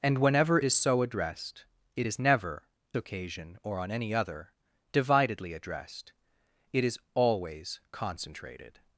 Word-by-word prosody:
And 140 -1 +4
whenever 145 +5 +6
is 130 -1 +5
so 125 -2 +4
addressed, 120 -5 -5 0.3
it 125 -2 -1
is 110 +1 -3
never, 130 -10 +3 0.3
occasion 90 0 -7
or 105 -3 -5
on 90 +2 -5
any 115 -1 -3
other, 110 -4 -3 0.4
dividedly 130 - +3
addressed; 80 - -10 0.6
it 130 -1 +2
is 120 0 -1 0.2
always 95 -11 0
concentrated. - - -9
115 Hz, 125 wpm, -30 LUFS, 95-135 Hz, 0.6 s, whenever